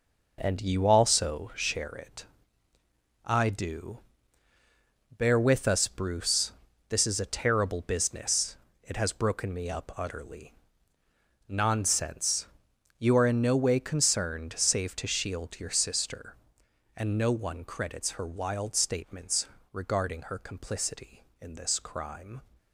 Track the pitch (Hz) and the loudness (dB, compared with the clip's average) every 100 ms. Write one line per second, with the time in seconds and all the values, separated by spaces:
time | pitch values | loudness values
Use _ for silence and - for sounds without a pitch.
0 | _ _ _ - 95 95 98 95 98 107 | _ _ _ -4 -2 0 0 2 8 8
1 | 120 - 85 76 - - - - 76 - | 8 4 2 -4 -8 -4 -4 -2 -6 -10
2 | - - - _ _ _ _ _ _ _ | -14 -18 -18 _ _ _ _ _ _ _
3 | _ _ - 117 113 101 87 80 90 120 | _ _ 0 2 2 0 -6 -6 -10 -14
4 | - _ _ _ _ _ _ _ _ _ | -18 _ _ _ _ _ _ _ _ _
5 | _ - 117 120 120 160 - 95 - - | _ 0 4 6 6 4 4 2 0 -2
6 | 95 85 - - - - _ _ _ 110 | -4 -2 0 0 0 -6 _ _ _ 0
7 | 113 98 95 - 120 113 98 90 - 87 | 0 0 -4 0 2 4 2 -2 -2 -2
8 | - - - - - - _ _ - - | -2 -4 -2 0 -2 -8 _ _ -8 -2
9 | 104 - 110 - 101 87 87 80 - - | -2 0 0 0 -4 -4 -4 -6 -8 -8
10 | 90 80 76 78 78 - _ _ _ _ | -8 -8 -12 -16 -16 -20 _ _ _ _
11 | _ _ _ _ - 98 107 110 101 - | _ _ _ _ -6 0 2 2 2 0
12 | 78 82 - - - - _ _ _ _ | -2 -4 -2 -2 -4 -20 _ _ _ _
13 | 117 123 123 120 120 135 127 127 - 151 | 4 6 6 4 4 4 4 2 2 0
14 | - - 85 80 82 - - 107 90 - | 2 2 -2 -6 -8 0 2 2 -2 -4
15 | - - 104 87 85 - 87 - - - | -4 -2 -2 -4 -8 -10 -2 0 0 -2
16 | - - - - _ _ _ _ _ - | -4 -8 -14 -20 _ _ _ _ _ -6
17 | 110 104 113 120 110 82 87 - 92 - | -2 2 2 0 -4 -8 -10 -6 -6 -4
18 | - - 85 87 92 101 107 - - 90 | -6 -6 -8 -4 -4 -2 -2 0 0 -2
19 | - 92 87 - - - _ 95 92 101 | -6 -14 -2 -2 -2 -14 _ -10 -2 0
20 | 92 80 - 92 - 95 - 98 - - | 0 -6 -8 -10 -10 -14 -8 -4 -4 -6
21 | - - _ _ 87 82 87 - - 85 | -18 -20 _ _ -14 -8 -4 -4 -4 -8
22 | 73 73 95 127 - - _ | -8 -12 -14 -16 -18 -20 _